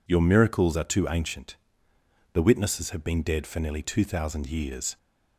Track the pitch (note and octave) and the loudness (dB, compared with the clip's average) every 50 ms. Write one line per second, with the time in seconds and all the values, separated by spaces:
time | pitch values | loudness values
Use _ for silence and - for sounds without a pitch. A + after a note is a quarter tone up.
0 | _ - F2 E2+ E2+ E2+ F#2+ A2 A2+ G#2+ - - F#2 E2+ D2+ E2 D#2 - - G2+ | _ 2 2 4 4 6 6 6 6 4 4 2 0 2 0 -2 -4 -2 -2 -2
1 | E2+ C#2+ D#2+ E2+ D#2+ - - - B1+ - - _ _ _ _ _ _ _ _ _ | 0 0 -2 -2 -2 -4 -8 -12 -16 -20 -20 _ _ _ _ _ _ _ _ _
2 | _ _ _ _ _ _ _ E2+ D#2+ G2+ - - G2+ G2 - - D#2+ - - E2+ | _ _ _ _ _ _ _ 2 6 6 4 4 2 -4 -4 -6 -8 -8 -8 -8
3 | D#2 E2+ E2 E2 D#2 - D#2+ D#2 D2 - - D#2+ D#2+ D2+ D2 D2+ D2 - - G#2+ | -4 -2 -2 -2 0 0 -2 -2 -4 -6 -6 -4 -4 -4 -4 -6 -8 -4 -2 -2
4 | G2+ - - E2+ D#2 D#2 D#2 D#2 C#2+ C2+ D2+ D#2+ D2+ C2+ C2 B1+ - - - _ | -2 0 -2 -4 -4 -4 -4 -6 -6 -4 -4 -4 -4 -6 -8 -8 -10 -10 -10 _
5 | _ _ _ _ _ _ _ | _ _ _ _ _ _ _